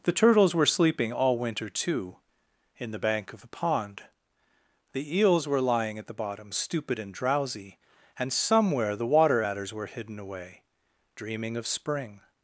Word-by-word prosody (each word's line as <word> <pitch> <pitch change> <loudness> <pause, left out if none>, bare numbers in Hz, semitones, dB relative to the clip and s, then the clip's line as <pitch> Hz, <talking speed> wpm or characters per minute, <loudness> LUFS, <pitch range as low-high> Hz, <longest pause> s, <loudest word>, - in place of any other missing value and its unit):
The 175 - +2
Turtles 205 -2 +6
were 155 -2 +4
sleeping 155 -9 +3
all 130 0 +2
winter, 115 -2 -4
too, 95 - -3 0.6
in 120 -2 -8
the 110 - -7
bank 110 -2 -2
of - - -17
the - - -21
pond. 100 -1 -3 0.9
The 145 +5 -5
Eels 175 -7 +4
were 140 -1 +1
lying 115 -4 0
at 110 - -12
the 115 - -12
bottom, 105 -1 -8
stupid 130 - -2
and 100 -3 -9
drowsy, 125 -8 -3 0.4
and 125 +1 -3
somewhere 145 - +3
the 115 +3 -4
Water 155 -3 +5
Adders 100 -1 -4
were 105 -1 -7
hidden 110 -3 -11
away, 95 -3 -12 0.5
dreaming 110 +2 -6
of 115 -1 -6
spring. 135 -10 -4
115 Hz, 165 wpm, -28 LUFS, 105-145 Hz, 0.9 s, Turtles